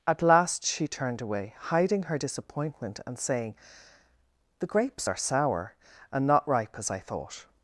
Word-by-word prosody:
At 165 0 +2
last 170 +1 +6
she 155 - +1
turned 125 -5 -4
away, 105 -2 -5
hiding 190 +4 +2
her 160 -3 -2
disappointment 145 -5 -6
and 125 -2 -10
saying: 115 -5 -2 1.0
"The 180 - -3
Grapes 220 +8 0
are - - -1
sour, - - 0 0.4
and 135 0 0
not 145 +1 +5
ripe 115 -6 0
as 110 -3 -3
I 95 - -3
thought." - - -10
145 Hz, 155 wpm, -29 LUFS, 115-165 Hz, 1.0 s, last